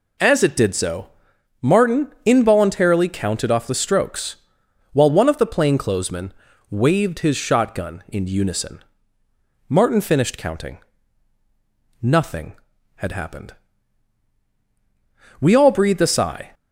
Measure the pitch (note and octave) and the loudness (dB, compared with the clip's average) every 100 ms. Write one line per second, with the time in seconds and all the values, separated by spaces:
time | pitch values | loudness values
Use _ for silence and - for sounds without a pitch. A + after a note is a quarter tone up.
0 | _ _ G3+ F#3 F3 - G#2+ - F2+ F2 | _ _ 2 2 2 2 0 0 -6 -8
1 | - _ _ _ _ _ B2 G3 B3 B3 | -14 _ _ _ _ _ 2 4 4 0
2 | C#4+ _ G#3+ C4 A3 G#3+ G3+ - F3 E3+ | -4 _ 2 4 4 4 2 2 2 2
3 | F3+ - G#2 G#2+ A2+ A#2 - C3 - F#3+ | 0 -4 -6 -4 -2 -2 -2 -6 -2 -2
4 | - - - - _ _ _ _ _ C#3 | -2 -8 -12 -14 _ _ _ _ _ 2
5 | D3 D#3 C4+ D4 A3+ - D3 C#3 - F#2+ | 4 4 2 2 -2 0 0 0 -2 -4
6 | F#2 F2 F#2+ - _ _ _ G#2 B2+ F#3+ | -4 -8 -10 -16 _ _ _ -2 0 0
7 | G3+ E3 D#3+ C3+ - B2 G#2+ - F2 E2 | -2 -2 -4 -4 -2 -2 -2 -6 -10 -14
8 | - G#2 F#2 F#2+ G2 E2+ - D#2+ _ _ | -10 -6 -4 -2 -2 -4 -10 -16 _ _
9 | _ _ _ _ _ _ _ D3+ A#3 A3+ | _ _ _ _ _ _ _ 2 2 0
10 | - D3 A#2 - E2+ D#2+ C2+ - _ _ | 0 0 0 -6 -12 -10 -14 -16 _ _
11 | _ _ _ _ _ _ _ _ _ _ | _ _ _ _ _ _ _ _ _ _
12 | A#2+ D#3+ - E2 D2+ - _ _ _ _ | 0 0 -2 -10 -14 -20 _ _ _ _
13 | F#2+ F#2+ D#2+ C#2+ - - _ _ _ _ | -8 -8 -12 -14 -20 -20 _ _ _ _
14 | _ _ _ _ _ _ _ _ _ _ | _ _ _ _ _ _ _ _ _ _
15 | _ _ _ - C#3+ B3 C#4+ F#3+ G3+ F#3 | _ _ _ -2 4 6 6 4 0 2
16 | E3 - E2+ - - _ _ | 0 0 -2 -6 -16 _ _